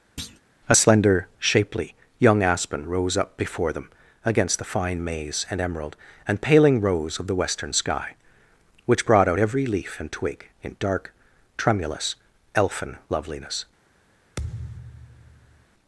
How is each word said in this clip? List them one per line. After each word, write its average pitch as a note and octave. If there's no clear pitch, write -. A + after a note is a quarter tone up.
A G#2+
slender G2+
shapely -
young G#2+
aspen E2
rose F2+
up -
before -
them C#2+
against G#2+
the -
fine F2+
maize D#2
and F#2+
emerald E2+
and G#2
paling C#3+
rose E2+
of F2+
the F#2+
western D2+
sky, -
which -
brought G2
out F2
every A#2+
leaf G2
and D#2
twig -
in D2+
dark, G2
tremulous, E2+
elfin F2+
loveliness. D#2